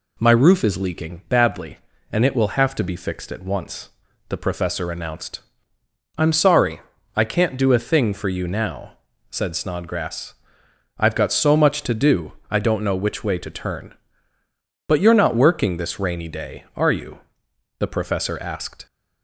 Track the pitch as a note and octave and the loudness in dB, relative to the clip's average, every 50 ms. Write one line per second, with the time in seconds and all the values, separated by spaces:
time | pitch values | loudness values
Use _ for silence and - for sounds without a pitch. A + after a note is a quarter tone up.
0 | _ _ _ _ A2+ A#2 A#2+ A#2 C3 E3+ F#3+ - - G#2+ F#2 F#2+ F#2+ F#2 F2 - | _ _ _ _ 6 6 6 8 8 8 6 6 4 0 0 0 -2 -4 -4 -6
1 | D#2+ D#2+ F2 E2+ _ _ B2 B2 A#2+ A2+ F2+ F2 E2+ D2 - _ _ _ _ _ | -8 -8 -10 -12 _ _ 2 2 2 2 0 -4 -10 -12 -14 _ _ _ _ _
2 | _ _ - A2 A#2 C3+ - B2 A2 G2+ - - C3+ C3 - - G2 F2+ F2 - | _ _ 0 2 2 2 2 0 0 0 2 0 0 0 0 -4 -4 -4 -6 -6
3 | - E2+ E2+ - - - - - F2+ F#2 G2 F#2+ - - - - - - _ _ | -6 -8 -8 -8 -10 -12 -12 -10 -6 -4 -4 -4 -4 -8 -14 -16 -16 -18 _ _
4 | _ _ _ _ _ _ G2 - - G2+ F2 - F#2+ F2 - - F2+ F2 E2+ F2 | _ _ _ _ _ _ -10 -4 -4 -4 -2 0 -2 -2 -2 -4 -6 -6 -6 -6
5 | E2+ D#2+ D#2+ D#2+ - - - - _ _ _ _ _ _ _ _ _ _ _ _ | -6 -8 -8 -10 -12 -14 -14 -16 _ _ _ _ _ _ _ _ _ _ _ _
6 | _ _ _ - D#3 D#3+ D#3 - - F#3+ F3+ C#3+ G2+ E2 D#2 - - _ _ _ | _ _ _ 0 0 2 2 4 4 4 6 6 4 2 -2 -8 -16 _ _ _
7 | _ _ _ A2 A2+ A2+ - F3 F3+ - - B2+ C3+ C3 B2+ A2+ - - E3+ D3+ | _ _ _ -2 -2 0 2 0 0 0 0 0 2 4 4 2 2 0 0 2
8 | B2 G#2+ G2 - - G2 F#2 F2+ F2+ E2+ F#2 A2 A2+ F#2 D2 A#1 - - - _ | 2 0 -2 -2 -4 -4 -2 -2 -4 -2 -2 -2 -2 -4 -6 -8 -14 -16 -20 _
9 | _ _ _ _ _ _ - - G#2+ F2+ E2+ - - G2 F2+ F2 F2 E2 F2+ E2+ | _ _ _ _ _ _ -6 -6 -6 -4 -4 -6 -6 -6 -6 -6 -8 -6 -6 -6
10 | D#2 E2 - - - - - _ _ _ _ _ _ _ _ _ _ _ _ - | -6 -8 -8 -12 -14 -16 -18 _ _ _ _ _ _ _ _ _ _ _ _ 0
11 | A2 A2 A2 - G#2+ - - - - D3 D3+ D#3 D#3 C#3+ A#2+ - - - A#2 A2 | 0 0 2 2 0 0 0 0 2 4 4 6 4 4 2 0 -4 -4 -2 2
12 | C3+ D3 B2 F2 D#2+ D#2 - - _ _ G#2 G#2+ G#2+ A#2 A2 G2 G#2+ G2+ F#2+ F#2+ | 4 2 2 2 0 -8 -14 -20 _ _ -4 0 0 0 0 0 0 -2 -2 0
13 | F#2+ G#2 - - - G#2 F#2+ F2 - - - - - G#2 F2 D2+ D2+ - - _ | -2 -2 -4 -2 -2 -2 -2 -2 -4 -10 -12 -8 -8 -6 -8 -8 -10 -16 -20 _
14 | _ _ _ _ _ _ _ _ _ _ _ _ _ _ _ _ _ - D#3 D3 | _ _ _ _ _ _ _ _ _ _ _ _ _ _ _ _ _ 0 2 4
15 | F3+ A3 A3+ A3 F3+ A#2+ - A#2 B2+ E3 F3 - - F#2+ F2 E2+ E2+ - - - | 6 6 6 6 4 4 4 4 4 4 4 2 -2 -2 0 -2 -4 -6 -4 -4
16 | G2 F2+ F2 E2+ E2 E2 D#2+ D#2+ D2+ C2+ C#2 C#2+ - _ _ - D#3 D#3+ A#2+ E2 | -2 -2 -2 -4 -6 -8 -8 -8 -10 -10 -12 -16 -18 _ _ -2 0 0 0 -2
17 | C#2+ C#2 - - _ _ _ _ _ _ _ _ _ _ _ _ G#2 F2+ - F#2+ | -6 -10 -16 -18 _ _ _ _ _ _ _ _ _ _ _ _ -6 -4 -2 -6
18 | E2+ - F2+ E2+ - - E2+ - - F2+ D#2+ - - - - - - _ _ _ | -2 -2 -4 -4 -4 -6 -6 -8 -8 -10 -8 -10 -10 -14 -14 -18 -20 _ _ _
19 | _ _ _ _ | _ _ _ _